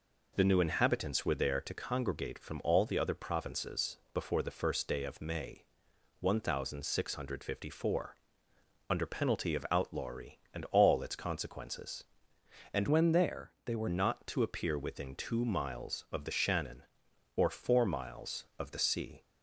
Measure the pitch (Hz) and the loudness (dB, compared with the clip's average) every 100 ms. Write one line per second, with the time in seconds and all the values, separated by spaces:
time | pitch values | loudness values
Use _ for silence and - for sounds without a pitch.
0 | _ _ _ - 95 92 82 - 131 135 | _ _ _ 2 4 6 4 2 2 2
1 | 78 69 85 76 69 67 - - - 127 | -2 -2 0 2 2 0 -4 -10 -4 -2
2 | 113 78 65 - - 80 - 87 107 85 | -2 -2 -6 -8 -8 -4 4 4 4 0
3 | 78 82 - 82 69 62 - 55 - - | 0 -4 -2 -4 -2 -8 -6 -6 -6 -8
4 | _ - - 82 69 - 82 76 - 73 | _ -4 0 0 0 -2 -2 -2 -2 -2
5 | 69 - 78 82 62 - _ _ _ _ | -2 -6 -4 -4 -6 -12 _ _ _ _
6 | _ _ 90 110 - 71 67 71 - - | _ _ 0 2 0 -2 -2 -6 -4 -2
7 | - - 69 69 - 76 - - 110 82 | -2 -6 -6 -6 -4 -6 -8 -4 0 0
8 | - - _ _ _ _ _ _ _ 90 | -4 -14 _ _ _ _ _ _ _ -2
9 | 80 - 143 107 85 73 69 90 - 73 | 0 0 0 2 0 -2 0 0 0 -4
10 | 64 64 62 - _ 90 - 101 98 67 | -4 -8 -12 -18 _ -10 2 8 8 6
11 | 65 - 87 78 - - 62 - - - | 0 -6 -4 -4 -6 -8 -8 -10 -10 -12
12 | - _ _ _ _ - - 101 101 156 | -14 _ _ _ _ -20 -2 0 4 4
13 | 170 165 147 67 - _ - 117 110 87 | 6 4 2 -2 -12 _ -4 -2 0 2
14 | 101 - - - 113 - 87 73 69 - | 0 0 -4 0 0 0 -2 0 -2 -6
15 | 67 65 - 117 123 87 69 60 - - | -8 -8 -2 0 2 0 0 -6 -8 -10
16 | - - 73 - - 90 67 64 - _ | -6 -6 -4 -2 0 0 -2 -10 -18 _
17 | _ _ _ - 87 - - 123 113 69 | _ _ _ 2 2 2 2 4 4 0
18 | 62 57 57 - - - 73 - - - | -4 -8 -8 -10 -12 -8 -6 -2 -2 -2
19 | 71 - _ _ | -4 -10 _ _